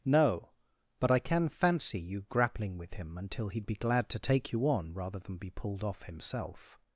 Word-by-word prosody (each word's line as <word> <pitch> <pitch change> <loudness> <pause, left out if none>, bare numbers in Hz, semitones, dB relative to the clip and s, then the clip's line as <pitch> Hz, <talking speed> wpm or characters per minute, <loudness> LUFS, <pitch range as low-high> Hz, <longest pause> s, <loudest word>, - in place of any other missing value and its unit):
"No, 140 - +5 0.5
but 125 0 +4
I 130 - +7
can 165 +4 +2
fancy 170 - +3
you 95 +4 -6
grappling 110 -4 +1
with 85 +1 -11
him 85 -3 -9
until 100 +4 -4
he'd 110 +1 -5
be 110 - -3
glad 120 +1 +2
to 110 - -2
take 135 +1 +2
you 120 +5 +2
on 95 - +1
rather 95 +1 -5
than 95 0 -9
be 95 +2 -9
pulled 100 +1 -6
off 100 -3 -4
himself." 80 -3 -4
105 Hz, 200 wpm, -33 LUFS, 95-125 Hz, 0.5 s, I